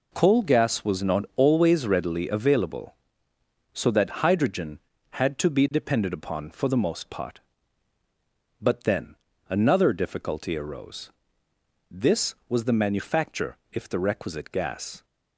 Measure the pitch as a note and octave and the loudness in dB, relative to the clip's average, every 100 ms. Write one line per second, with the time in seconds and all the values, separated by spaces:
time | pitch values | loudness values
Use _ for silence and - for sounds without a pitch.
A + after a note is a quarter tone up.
0 | _ - F3+ A#3 F#3 B2 A2+ - G#2+ F#2 | _ 2 4 4 4 4 4 0 -2 -2
1 | F#2+ F#2+ G2 - C#3 D#3+ E3+ E3+ A#2 F#2 | 0 0 -2 2 4 6 4 2 2 0
2 | E2+ E2+ F2 G#2+ B2 C3+ F2 B1 - _ | 0 -2 -2 -2 2 2 0 -6 -12 _
3 | _ _ _ _ _ _ _ - B2 G#2+ | _ _ _ _ _ _ _ -2 0 2
4 | G2 - D#3+ F#3 C3 F#2+ D#2+ D2+ _ _ | 0 0 0 2 0 -2 -10 -12 _ _
5 | _ - C3+ C#3 F3 C#3 C#3 D3 - C3 | _ -2 -2 0 0 2 2 0 -2 -2
6 | G2 E2+ - D#2 D2+ - C3 B2+ F2+ D#2+ | 0 -4 -6 -8 -8 -4 -2 0 -2 -6
7 | - - B1+ - _ _ _ _ _ _ | -12 -10 -10 -12 _ _ _ _ _ _
8 | _ _ _ _ _ _ A2 A#2 - F#2 | _ _ _ _ _ _ -2 0 0 -2
9 | A#1+ - _ _ _ F#2+ A2+ F#3+ F3 F2+ | -4 -20 _ _ _ 2 4 4 2 2
10 | F#2 - - D#2 - D#2 D2 C2+ G1+ - | -4 -4 -6 -6 -4 -6 -6 -12 -14 -16
11 | - _ _ _ _ _ _ _ _ F#2 | -18 _ _ _ _ _ _ _ _ 0
12 | B2+ A3+ - - _ A#2+ A2+ A2+ G#2 G2+ | 2 2 -2 -8 _ -2 0 2 2 0
13 | - D#3+ D#3 - C2+ - _ A#2 - F#2 | 0 -2 -2 -6 -6 -8 _ -10 -6 -2
14 | F#2+ G2+ G2+ D#2 - F#2+ D#2 A1 - - | -2 -4 -8 -10 -8 -6 -6 -8 -14 -16
15 | _ _ _ | _ _ _